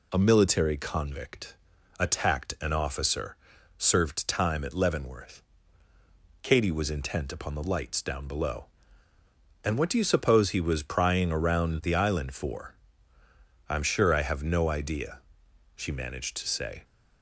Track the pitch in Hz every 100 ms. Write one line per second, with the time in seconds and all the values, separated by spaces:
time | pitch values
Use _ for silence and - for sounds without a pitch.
0 | _ 90 101 110 98 - 78 73 - 82
1 | 71 69 64 - - - _ _ _ -
2 | 90 - 98 69 - - 76 78 73 67
3 | 67 - - - - - _ - - 95
4 | 80 - - - 87 78 71 80 92 78
5 | 65 62 - - _ _ _ _ _ -
6 | _ - - - - 131 101 78 76 76
7 | 71 87 67 - 76 73 82 87 - -
8 | - 67 69 73 73 58 - _ _ -
9 | _ _ _ _ _ _ 107 110 170 233
10 | 208 - - 113 101 98 85 80 - -
11 | 90 92 87 80 82 85 85 80 87 85
12 | 101 90 67 - 69 53 - _ _ _
13 | _ _ _ _ - _ _ 76 73 -
14 | 95 76 73 71 78 85 82 76 71 76
15 | 60 - _ - _ _ _ - - 69
16 | 62 64 - - - - 55 - - _
17 | _ _